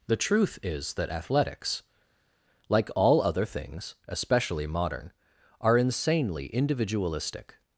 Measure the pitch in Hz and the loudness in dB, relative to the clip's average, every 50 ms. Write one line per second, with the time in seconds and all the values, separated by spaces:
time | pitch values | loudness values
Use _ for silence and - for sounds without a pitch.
0 | _ - 113 - - - 202 220 214 - - - - 90 78 71 71 - - - | _ 0 0 0 2 2 2 2 2 0 -2 -6 -6 -4 -4 -4 -6 -8 -4 -4
1 | 87 - 85 82 - - 131 143 135 - - _ - - - - _ _ _ _ | -4 -4 -4 -8 -4 0 2 2 2 0 -4 _ -8 -6 -6 -8 _ _ _ _
2 | _ _ _ _ _ _ _ _ _ _ _ _ _ _ 104 110 110 - - 98 | _ _ _ _ _ _ _ _ _ _ _ _ _ _ 2 2 2 0 0 4
3 | 95 113 147 160 98 92 80 92 101 - - 73 71 69 67 87 - - - _ | 6 6 6 6 4 2 0 0 -2 -2 -4 -10 -8 -8 -10 -10 -12 -12 -16 _
4 | _ - 95 - - _ 123 123 - - 87 76 76 76 78 82 87 82 69 62 | _ -10 -8 -8 0 _ 0 0 2 -2 -4 -4 -4 -4 -2 -2 -2 -2 -4 -6
5 | 69 87 _ _ _ _ _ _ _ _ _ _ - 113 117 120 123 127 120 - | -10 -14 _ _ _ _ _ _ _ _ _ _ 2 4 4 6 4 2 0 -2
6 | - 156 165 165 139 101 82 71 69 - - 120 143 143 147 123 113 92 107 104 | 0 0 0 2 0 -2 -2 -4 -6 -4 0 0 0 0 0 0 0 0 0 0
7 | 95 85 80 76 - - - - - - - _ _ _ _ | 0 0 -2 -4 -6 -8 -10 -12 -16 -16 -20 _ _ _ _